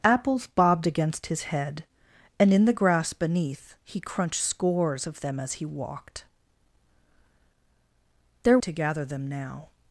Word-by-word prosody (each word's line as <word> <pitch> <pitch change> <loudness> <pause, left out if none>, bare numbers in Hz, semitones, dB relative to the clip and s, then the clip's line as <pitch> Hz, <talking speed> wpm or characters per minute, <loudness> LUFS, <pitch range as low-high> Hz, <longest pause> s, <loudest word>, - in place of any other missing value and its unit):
Apples 250 +3 +3
bobbed 175 -1 +4
against 160 -1 -2
his 165 -1 -3
head, 150 +1 -5 0.5
and 200 -1 +7
in 195 +2 +7
the 240 - +5
grass 180 -7 +2
beneath 165 -4 -3
he 200 - -8
crunched 180 -1 -3
scores 175 -7 0
of 160 -2 -10
them 140 -1 -6
as 130 -1 -5
he 160 - -8
walked. 150 -3 -11 2.2
There 245 +1 +7
to 190 -8 -1
gather 155 -2 -2
them 135 0 -8
now. 140 -1 -10
165 Hz, 140 wpm, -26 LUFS, 145-190 Hz, 2.2 s, and